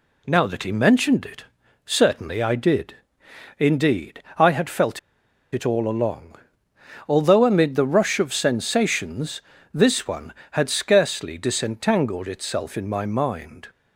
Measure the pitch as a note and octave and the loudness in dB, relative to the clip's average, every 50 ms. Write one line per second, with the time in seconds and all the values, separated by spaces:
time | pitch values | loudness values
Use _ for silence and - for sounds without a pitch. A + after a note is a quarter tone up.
0 | _ _ _ _ _ C#3 D#3 F3 D3 G2 F2+ - - F#2 G#2 G#2+ B2 F#3+ B3+ B3 | _ _ _ _ _ 0 0 2 2 0 -4 -8 -6 -4 -2 2 4 4 4 4
1 | - D4 C4 - - - - - - _ _ _ _ _ _ _ _ - - - | 4 2 2 0 0 -6 -16 -18 -20 _ _ _ _ _ _ _ _ -8 2 2
2 | A#3 - - - G2 D#2 F2 G#2+ A2+ A2+ B2 A#2+ A#2 F3 D3+ - - - - _ | 2 2 2 -2 -8 -8 -4 -2 -2 -2 -2 0 2 2 2 2 -2 -8 -18 _
3 | _ _ _ _ _ - - - - - - _ D3+ C#3+ D#3 C3+ D3+ D#3 A#2+ F2+ | _ _ _ _ _ -20 -20 -20 -20 -20 -4 _ 2 2 2 2 2 0 0 0
4 | D2+ - _ - _ - - - D#3+ F3 D#3 D3 E3+ - - - E3 A#2 - - | -4 -12 _ -20 _ -18 2 4 4 4 4 0 -6 -6 -2 -2 -2 -2 -2 -10
5 | _ _ _ _ _ _ _ _ _ _ - C#3+ - B2+ A#2 A#2 A2+ A2 A2 A2+ | _ _ _ _ _ _ _ _ _ _ -8 -4 -2 -2 -2 0 -2 -2 -2 -2
6 | A#2+ A2 E2+ D#2 E2 E2 - - _ _ _ _ _ _ _ _ - - - - | -2 -2 -4 -8 -16 -20 -20 -20 _ _ _ _ _ _ _ _ -20 -20 -20 -18
7 | - - D3 D3+ D3+ D#3 F#3+ G#3+ A#3+ B3 G#3 E3+ D#3+ D3 C3+ C#3+ C3+ C3 D3+ G#3 | -4 0 0 2 4 6 6 6 6 4 4 4 2 2 2 0 0 2 2 0
8 | G#3 - - - F3+ C3 - - - C#3+ B2 A2 - - - A#3 A3+ - - - | 2 0 -2 -2 -2 -4 -4 -2 0 0 0 0 -4 -2 0 0 0 0 -2 -4
9 | G2 D#2+ D#2+ G#2+ D3+ D#3 - - _ _ - - _ _ - D3 G3+ C4 - - | -6 -8 -8 -8 -8 -8 -8 -14 _ _ -20 -20 _ _ 0 2 2 2 2 -2
10 | - - F2+ D2+ D2+ D#2 - - - _ - D3+ D3+ - - - - - G3+ G3+ | -6 -6 -8 -8 -10 -18 -20 -20 -20 _ -2 -2 -2 -2 -4 -8 0 4 4 4
11 | E3 - - - - E2 E2 E2+ - B2 A#2 - - A2+ A2+ - - A3 A3+ F#3+ | 4 2 -4 -8 -10 -10 -12 -6 -4 -4 -4 -2 -4 -6 -6 -2 0 0 2 2
12 | D3 A2+ F#2+ F2 F#2 F#2+ F#2 - - - - F#2 F2 - - A#2+ F#2+ G#2 G#2 G2+ | 0 0 -2 -6 -8 -8 -10 -10 -10 -6 -6 -6 -6 -6 -8 -8 -6 -4 -4 -4
13 | G#2 G#2 G#2 B2 D3 C3+ A2+ E2 - E2 - F#2 - - _ _ _ _ _ | -4 -2 -2 -2 -2 -2 -4 -8 -12 -16 -20 -20 -20 -20 _ _ _ _ _